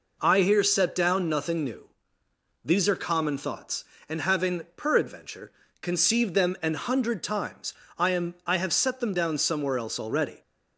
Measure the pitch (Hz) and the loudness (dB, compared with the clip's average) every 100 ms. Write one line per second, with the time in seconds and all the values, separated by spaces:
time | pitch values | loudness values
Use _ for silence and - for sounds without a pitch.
0 | _ _ 160 196 185 208 202 - 175 180 | _ _ 2 4 4 4 4 2 0 2
1 | 175 190 170 151 156 170 139 95 - _ | 2 2 0 -2 -2 -2 -4 -6 -16 _
2 | _ _ _ _ _ _ 120 196 190 190 | _ _ _ _ _ _ 0 2 2 -2
3 | - 165 156 139 143 113 - - - - | -2 0 0 -2 -4 -8 -8 -10 -10 -20
4 | - 160 160 190 180 175 - - 294 254 | -10 -4 0 0 0 -2 -8 -6 2 2
5 | 123 90 80 - 110 _ _ _ - 175 | 2 -8 -14 -14 -16 _ _ _ -4 0
6 | - 233 226 180 180 185 160 147 - 262 | 2 2 2 2 2 0 -2 -2 0 0
7 | 226 208 - 208 135 - - - - - | 0 -2 -4 -4 -4 -8 -12 -12 -20 -2
8 | 180 180 175 - - 180 180 - 269 254 | 0 2 -2 -6 -2 0 0 0 0 0
9 | 226 175 170 147 - 151 139 127 113 - | -2 0 0 0 0 0 0 -2 -2 -6
10 | 110 147 147 - _ _ _ | -2 0 0 -4 _ _ _